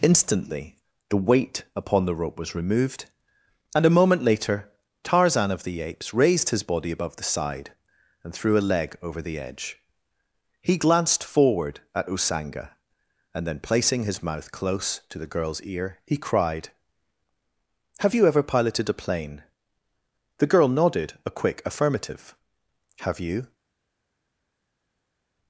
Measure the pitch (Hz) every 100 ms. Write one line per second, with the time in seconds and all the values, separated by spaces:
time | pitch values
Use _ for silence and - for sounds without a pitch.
0 | 160 175 - 95 - 73 73 _ _ _
1 | _ 101 95 127 - - - - - 101
2 | 90 82 80 71 82 87 87 113 131 -
3 | - _ _ _ _ _ _ 151 165 170
4 | 185 175 120 107 - 101 - _ _ _
5 | - 175 180 127 101 92 - 85 80 85
6 | - 110 156 180 - 110 - 85 85 82
7 | 85 - - - 76 69 69 _ _ _
8 | _ _ 85 - 110 107 101 90 78 -
9 | 85 80 82 78 65 64 - - _ _
10 | _ _ _ _ _ _ - 180 156 170
11 | 160 - - - 139 95 73 - _ 95
12 | - 92 - 82 76 71 - _ _ _
13 | _ _ _ 92 82 76 - 117 - 123
14 | 104 92 85 78 - - 95 98 - -
15 | _ - 78 87 80 76 95 90 95 -
16 | _ 143 - 107 82 80 - _ _ _
17 | _ _ _ _ _ _ _ _ _ -
18 | 202 240 185 147 139 127 117 - 107 -
19 | - 87 76 73 _ _ _ _ _ _
20 | _ _ _ _ 147 190 139 131 170 92
21 | 78 - - - 98 - - - 147 123
22 | - - - _ _ _ _ _ _ -
23 | 95 87 85 101 127 _ _ _ _ _
24 | _ _ _ _ _ _ _ _ _ _
25 | _ _ _ _